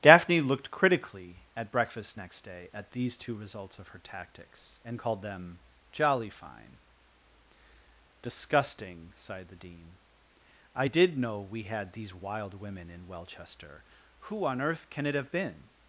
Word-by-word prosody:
Daphne 165 +2 +12
looked 135 -1 -1
critically 95 - +2
at 115 -3 -7
breakfast 115 -3 -1
next 90 -5 -11
day 90 -2 -15
at 105 -1 -13
these 125 -1 -3
two 120 -2 -7
results 100 -2 -12
of - - -18
her - - -18
tactics, - - -15
and 120 0 -8
called 110 -4 -3
them 90 -4 -10 0.3
"Jolly 135 -8 +2
fine." - - -18 1.4
"Disgusting," 85 0 -1
sighed 95 -2 -10
the 90 - -20
Dean. 85 0 -19 0.8
"I 130 +1 +2
did 165 +3 +5
know 115 -5 -2
we 110 +3 -9
had 100 -3 -6
these 110 -4 -11
wild 100 +2 -7
women 95 -4 -12
in 85 +1 -17
Welchester. 90 -2 -14 0.4
Who 215 -2 -5
on 130 0 -1
earth 160 +2 -2
can 145 -1 -4
it 145 - 0
have 140 -1 -2
been?" 180 +3 -4
105 Hz, 150 wpm, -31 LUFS, 95-135 Hz, 1.4 s, Daphne